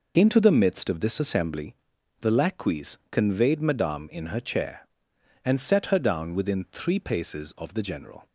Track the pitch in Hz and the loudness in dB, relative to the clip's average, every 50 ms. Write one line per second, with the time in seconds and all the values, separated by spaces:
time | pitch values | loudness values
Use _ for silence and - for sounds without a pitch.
0 | _ _ _ 165 202 220 - 233 196 214 170 120 98 92 - - - - 87 82 | _ _ _ 4 4 6 6 6 6 6 6 6 4 4 2 -2 -4 -4 -4 -2
1 | 95 117 - - 147 - - 95 85 82 76 76 76 - - _ _ _ _ _ | 0 0 2 2 4 2 2 2 0 -2 -4 -6 -8 -10 -14 _ _ _ _ _
2 | _ _ _ _ 110 113 110 123 151 185 - - - 101 82 76 71 - - _ | _ _ _ _ 0 2 2 2 2 0 -4 -2 -2 -2 -2 -2 -4 -10 -12 _
3 | _ _ - 123 107 104 95 95 117 135 156 151 156 156 143 117 92 78 76 73 | _ _ -2 0 0 0 2 2 2 2 2 0 -2 -2 0 0 -2 -2 -2 -6
4 | 76 - - 85 80 80 90 120 - - - 98 73 - - - - _ _ _ | -10 -10 -10 -10 -8 -6 -6 -6 -6 -4 -4 -4 -4 -4 -10 -16 -20 _ _ _
5 | _ _ _ _ _ _ _ _ _ 127 131 131 - - 196 202 - - 196 185 | _ _ _ _ _ _ _ _ _ -2 -2 0 2 0 0 0 2 0 -2 0
6 | 139 110 87 80 80 85 87 95 95 98 98 95 90 _ - - - 170 185 202 | 2 0 0 0 -4 -4 -2 -2 -2 -2 -2 -4 -4 _ -12 -8 -4 -2 -4 -4
7 | _ - 117 87 82 - - 76 76 76 - - 82 80 90 110 101 95 82 71 | _ -4 -4 -4 -4 -4 -6 -8 -10 -10 -10 -12 -12 -6 -6 -6 -4 -4 -8 -8
8 | 65 52 - 50 - _ | -10 -16 -20 -20 -20 _